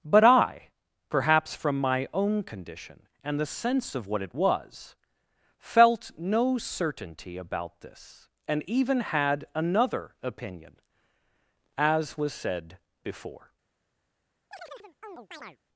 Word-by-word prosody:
But 205 Hz, +8 st, +6 dB
I 250 Hz, +2 st, +6 dB, 0.4 s
(perhaps 155 Hz, 0 st, +3 dB
from 145 Hz, -3 st, -2 dB
my 130 Hz, -1 st, 0 dB
own 205 Hz, +3 st, 0 dB
condition 100 Hz, -, -14 dB, 0.2 s
and 145 Hz, 0 st, -3 dB
the 150 Hz, -, 0 dB
sense 245 Hz, -, -3 dB
of 125 Hz, -7 st, -6 dB
what 105 Hz, -1 st, -3 dB
it 95 Hz, -, -11 dB
was) 185 Hz, +8 st, -2 dB, 0.6 s
felt 235 Hz, -1 st, +5 dB
no 225 Hz, +9 st, +1 dB
certainty 95 Hz, -, -6 dB
about 85 Hz, -1 st, -8 dB
this, -, -, -20 dB, 0.2 s
and 150 Hz, 0 st, -1 dB
even 255 Hz, +4 st, +1 dB
had 145 Hz, -7 st, 0 dB
another 180 Hz, +10 st, -1 dB
opinion, 90 Hz, -9 st, -10 dB, 1.0 s
as 155 Hz, +1 st, +1 dB
was 150 Hz, -1 st, -3 dB
said 90 Hz, +1 st, -7 dB, 0.2 s
before. -, -, -12 dB
150 Hz, 105 wpm, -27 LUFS, 125-215 Hz, 1.0 s, But